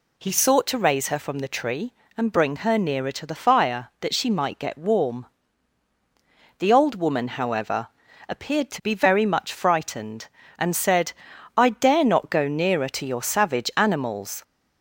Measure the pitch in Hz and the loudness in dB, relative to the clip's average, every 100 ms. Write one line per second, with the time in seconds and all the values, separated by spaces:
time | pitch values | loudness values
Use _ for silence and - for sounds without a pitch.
0 | _ _ 190 - - 269 - 254 175 139 | _ _ -4 0 4 2 2 0 2 0
1 | - 147 - 139 135 - 120 131 240 _ | -2 -4 -4 -6 -6 -6 -6 -6 -8 _
2 | _ - 226 175 147 143 220 226 170 135 | _ -4 0 2 2 0 0 0 0 -2
3 | 131 - 147 156 - 254 143 123 123 _ | -4 -8 -12 0 4 4 2 -2 -10 _
4 | - - 254 190 135 - - - 175 220 | -6 -2 0 0 -2 -4 -10 -6 0 0
5 | 135 120 123 _ _ _ _ _ _ _ | 0 -4 -14 _ _ _ _ _ _ _
6 | _ _ _ _ _ _ 185 247 302 214 | _ _ _ _ _ _ 4 6 4 0
7 | 165 131 120 131 123 110 110 107 113 _ | 0 0 -4 -4 -2 -2 -2 -4 -6 _
8 | _ - - - - 302 262 - 214 214 | _ -20 -14 -12 -4 -4 -4 -6 -4 2
9 | 190 196 214 170 - - 185 165 - 123 | 4 4 2 0 -4 -2 0 0 -2 -10
10 | 110 110 - _ - - 170 170 - 180 | -10 -12 -16 _ -20 -4 -2 0 2 2
11 | 170 - - - - - 247 214 262 302 | 0 -8 -20 -20 -4 2 2 4 2 4
12 | 269 165 - 160 143 147 180 175 135 - | 4 2 2 -2 0 0 0 0 -2 -6
13 | 135 123 - 208 202 123 - - 214 160 | -6 -6 -2 0 0 0 -2 0 0 0
14 | 123 101 101 - _ _ _ _ | -4 -6 -10 -14 _ _ _ _